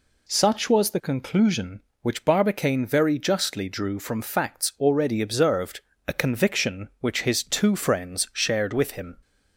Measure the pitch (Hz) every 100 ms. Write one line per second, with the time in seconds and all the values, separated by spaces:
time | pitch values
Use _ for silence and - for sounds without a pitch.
0 | _ _ _ - 202 220 - 220 208 170
1 | - 135 - 185 220 143 90 98 _ _
2 | 120 - - 175 202 196 143 131 117 147
3 | 156 147 - 190 - - 95 101 101 101
4 | - 113 - - 135 _ - _ 143 143
5 | 147 110 107 117 160 95 92 - _ _
6 | - - 139 117 202 - 123 92 104 _
7 | 123 - 131 113 - - 208 190 - 98
8 | 90 92 - - - 110 104 117 139 -
9 | 87 - _ _ _